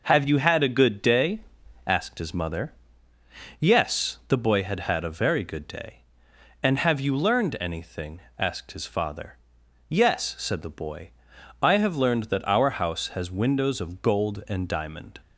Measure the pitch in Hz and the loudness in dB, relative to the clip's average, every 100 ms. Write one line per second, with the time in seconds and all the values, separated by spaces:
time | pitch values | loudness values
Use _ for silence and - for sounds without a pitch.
0 | - 147 139 143 156 165 139 123 127 101 | 6 4 6 4 4 4 2 6 4 4
1 | 120 120 156 214 - - - - - 92 | 4 4 4 -2 -10 -20 -20 -10 0 0
2 | - - 82 87 80 82 143 - _ _ | -2 -8 -6 -4 -4 -4 -6 -12 _ _
3 | _ _ _ - - - 160 226 - - | _ _ _ -20 -20 -2 4 4 2 -4
4 | - - - 131 113 101 95 95 95 82 | -6 -8 -2 0 4 2 0 -4 -2 -2
5 | 82 82 123 160 90 78 - - - - | -2 -2 -2 -2 -4 -10 -10 -12 -12 -16
6 | _ _ _ _ - _ 131 135 170 147 | _ _ _ _ -20 _ 0 2 2 0
7 | 139 135 185 247 196 - 87 82 82 - | 0 0 0 0 0 -4 -6 -6 -10 -10
8 | 76 80 - - 92 - - 95 - - | -10 -12 -18 -4 -4 -4 -14 -12 -6 -4
9 | 78 76 - - _ _ _ _ _ 165 | -4 -6 -14 -16 _ _ _ _ _ 2
10 | 233 - - - - 90 82 - 78 76 | 2 2 -8 -8 -6 -4 -6 -8 -10 -8
11 | 90 _ _ - - - 143 202 208 156 | -14 _ _ -20 -20 0 2 4 2 2
12 | 127 120 107 98 - 101 135 - 87 82 | 2 2 0 -2 2 4 2 0 -2 -2
13 | - - 90 92 120 135 135 127 87 92 | -6 -6 -6 -2 0 2 0 -2 -8 -2
14 | 117 101 107 104 - 95 90 85 78 78 | 0 0 -2 -6 -6 -4 -2 -4 -6 -12
15 | - - _ | -16 -20 _